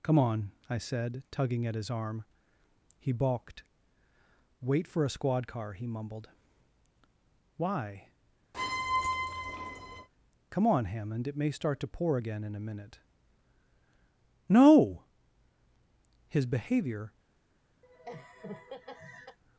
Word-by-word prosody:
"Come 155 -1 +5
on," 110 -7 +2 0.2
I 120 - -2
said, 120 +2 -5
tugging 125 -4 -1
at 115 -1 -4
his 110 -1 -5
arm. 110 -1 -6 0.7
He 135 - -2
balked. 125 -2 -2 1.0
"Wait 140 +8 0
for 155 -4 0
a - - -1
squad 125 0 -1
car," 110 -3 -9
he 120 +5 -10
mumbled. 110 -1 -9 1.3
"Why? 145 - -4 2.4
Come 190 +5 +1
on, 215 - +4
Hammond, 110 +5 -6
it 145 0 -6
may 150 +1 0
start 145 0 -3
to - - -4
pour 165 -5 -1
again 110 -3 -5
in 105 0 -8
a 100 - -9
minute." 105 -1 -11 1.5
"No!" 250 - +10 1.3
His 145 -3 +1
behavior 125 - -2
120 Hz, 100 wpm, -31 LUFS, 110-145 Hz, 2.4 s, No